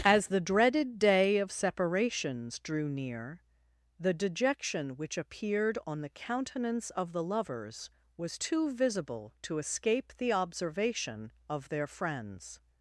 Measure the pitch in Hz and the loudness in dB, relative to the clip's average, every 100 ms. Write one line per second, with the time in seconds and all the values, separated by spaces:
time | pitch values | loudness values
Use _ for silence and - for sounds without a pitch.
0 | 202 208 - 190 170 190 247 294 262 226 | 8 6 6 0 2 4 6 4 0 4
1 | 208 190 196 202 196 - 190 - 175 180 | 6 8 6 4 0 -2 -2 0 0 2
2 | 240 - 151 123 117 - - 156 151 139 | 0 0 -4 -4 -8 -10 -4 -2 0 -2
3 | 131 117 117 170 _ _ _ _ _ _ | -4 -6 -10 -14 _ _ _ _ _ _
4 | 180 165 196 165 254 285 - 180 139 131 | 0 2 -2 2 2 2 -2 -2 -4 -6
5 | 151 - 151 - 208 208 214 220 - 151 | -6 -6 -8 -6 -2 2 0 -2 -4 -6
6 | 147 - - 247 262 262 240 233 - - | -6 -10 -4 -4 -2 -2 -2 -2 -4 -4
7 | 180 170 170 214 208 120 107 - - _ | -2 -2 0 -2 -2 -6 -8 -12 -16 _
8 | _ - 170 - - 320 311 240 262 208 | _ -8 -8 -6 -2 0 0 2 2 2
9 | 143 117 107 _ - 156 147 - 220 240 | -4 -8 -8 _ -4 -4 -2 -2 2 2
10 | - - 247 202 180 - 170 160 226 226 | 0 -4 0 2 0 -2 -4 0 0 0
11 | - 107 110 _ - 151 135 151 147 - | -6 -8 -10 _ -6 -6 -4 -4 -4 -2
12 | 175 139 104 95 - - _ _ | -4 -2 -6 -12 -14 -18 _ _